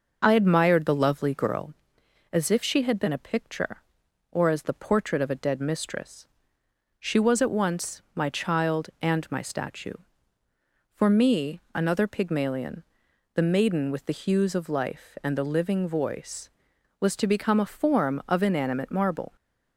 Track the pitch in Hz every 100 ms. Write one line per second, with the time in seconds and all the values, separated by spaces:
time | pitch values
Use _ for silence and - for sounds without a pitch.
0 | _ _ 214 226 190 165 170 170 156 143
1 | 139 143 143 135 120 - 151 - _ _
2 | _ _ _ 170 156 220 - 294 247 214
3 | 180 139 - 226 _ - - - _ _
4 | _ _ _ 175 170 156 - - - 214
5 | - 147 139 131 143 135 139 160 - -
6 | - - - _ _ _ _ _ _ _
7 | - 220 220 240 262 214 190 175 - -
8 | _ - 147 - - 165 165 160 156 _
9 | 165 160 - 135 - - 143 - - -
10 | _ _ _ _ _ _ _ _ _ _
11 | 208 208 254 190 143 170 _ - 165 170
12 | 208 - 180 156 139 131 73 170 _ _
13 | _ _ _ - 170 185 220 170 139 143
14 | - 151 - 196 196 180 165 143 127 -
15 | - - 143 139 139 156 175 190 180 160
16 | 131 - - - - _ _ _ _ _
17 | 196 - 202 208 - 208 202 - 302 262
18 | 143 139 - 175 202 165 131 127 - 185
19 | 196 165 - _ _ _ _